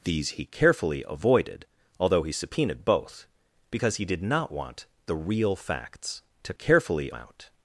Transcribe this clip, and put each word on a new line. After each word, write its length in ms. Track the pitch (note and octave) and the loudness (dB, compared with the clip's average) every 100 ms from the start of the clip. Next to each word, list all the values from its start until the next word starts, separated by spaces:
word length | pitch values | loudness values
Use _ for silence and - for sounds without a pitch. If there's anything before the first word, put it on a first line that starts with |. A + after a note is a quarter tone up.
These 280 | - D#2+ C#2+ | -2 -2 -4
he 140 | - | -8
carefully 580 | D#2+ - D#3+ D#3 E2 C#2+ - | -12 4 4 4 -2 -4 -6
avoided, 580 | D2+ A2 B2 - - - _ _ _ | -2 4 4 2 -10 -18 _ _ _
although 240 | F#2 F2+ | 4 4
he 80 | D#2 | 2
subpoenaed 520 | - - - B2+ C2+ | -6 -4 -2 -2 0
both, 440 | - F#2+ - - - _ _ _ _ | 2 2 0 -18 -20 _ _ _ _
because 280 | A#2 A#2 - | -2 -2 -2
he 80 | |
did 180 | F#2+ F2 | -4 -2
not 280 | G2 D3+ D#3+ | 0 -2 -2
want 360 | D2 B1+ - - _ | -8 -8 -12 -20 _
the 100 | - | -6
real 400 | D#2+ E2 A2 G#2+ | -4 -2 0 0
facts 680 | F#2+ - C#2+ A#1 - - - _ _ | 0 -4 -6 -6 -14 -12 -12 _ _
to 100 | - | -12
carefully 580 | - - E3 - D#2 C#2 | -6 4 4 6 -2 -2
out. 360 | A#1 A#1 - - _ | -8 -14 -20 -20 _